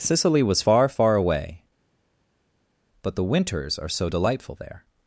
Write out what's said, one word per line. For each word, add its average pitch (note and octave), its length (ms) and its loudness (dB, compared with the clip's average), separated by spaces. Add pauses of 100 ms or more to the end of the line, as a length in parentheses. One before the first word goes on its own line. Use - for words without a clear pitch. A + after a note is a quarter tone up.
Sicily E3 400 2
was G2+ 220 2
far A#2+ 300 4
far A2 260 2
away, E2 480 -2 (1400)
but F#2+ 140 -6
the F#2+ 80 -2
winters F#2 560 -2
are D#2 80 -10
so F2 220 -4
delightful F2+ 520 -4
there! - 240 -18 (240)